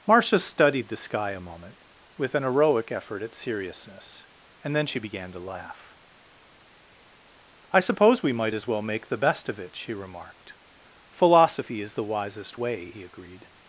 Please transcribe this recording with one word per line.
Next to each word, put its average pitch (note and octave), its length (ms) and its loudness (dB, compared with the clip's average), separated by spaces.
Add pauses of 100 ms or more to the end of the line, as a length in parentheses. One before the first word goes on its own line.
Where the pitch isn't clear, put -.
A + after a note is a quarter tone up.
Marcia A3+ 320 6
studied C#3 480 2
the G#2+ 100 -8
sky G#2 340 -4
a F#2+ 80 -8
moment F2 380 -16 (400)
with C3+ 160 -2
an C#3+ 80 0
heroic C3+ 500 2
effort G#2 300 -8
at A2 140 -10
seriousness, - 880 -8 (380)
and D3 120 -6
then D3+ 120 2
she - 100 -4
began G2 340 -8
to F#2 80 -12
laugh. F2+ 540 -14 (1800)
'I F#3 80 8
suppose G#3+ 420 4
we C#3+ 100 0
might A2+ 220 0
as G#2+ 140 -6
well G#2+ 140 0
make G#2+ 260 -6
the B2+ 100 -4
best C#3 320 0
of G#2 100 -8
it,' F2+ 160 -12
she - 180 -10
remarked. F#2 600 -14 (560)
'Philosophy E3 720 4
is G#2 140 -8
the A2 120 -4
wisest G#2 540 -6
way,' A2+ 320 -6
he F#2+ 160 -16
agreed. F2+ 440 -20 (220)